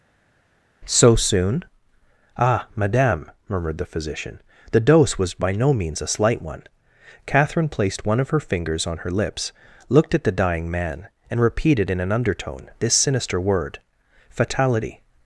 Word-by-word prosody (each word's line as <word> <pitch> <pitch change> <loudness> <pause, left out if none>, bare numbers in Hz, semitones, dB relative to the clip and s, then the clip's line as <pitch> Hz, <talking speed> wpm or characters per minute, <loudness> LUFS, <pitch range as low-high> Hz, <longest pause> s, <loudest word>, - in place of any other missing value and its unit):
"So 115 -2 +7
soon?" 105 - +1 0.7
"Ah! 120 -3 +1
madame," 120 +6 +1 0.2
murmured 85 -6 -5
the 90 - -5
physician, 80 -3 -8 0.3
"the 115 - +4
dose 150 +2 +6
was 95 -1 -2
by 90 +2 -2
no 130 +8 +2
means 85 - -3
a - - -1
slight - - +1
one." - - -12 0.6
Catherine 150 +3 +2
placed 95 -3 -3
one 110 +4 +1
of 135 +4 -3
her 155 - +2
fingers 85 - -3
on 85 -1 -6
her 90 - -7
lips, 100 -3 -3 0.3
looked 155 +6 +4
at 165 - 0
the 95 - 0
dying 85 -3 -1
man, 85 -4 -6 0.2
and 120 0 -3
repeated 115 - +2
in 90 - -3
an 90 +2 -3
undertone 115 +4 -3
this 115 +1 +3
sinister 125 -10 +2
word, 95 -1 -2 0.5
"Fatality!" 125 -5 -1
105 Hz, 155 wpm, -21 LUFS, 90-130 Hz, 0.7 s, So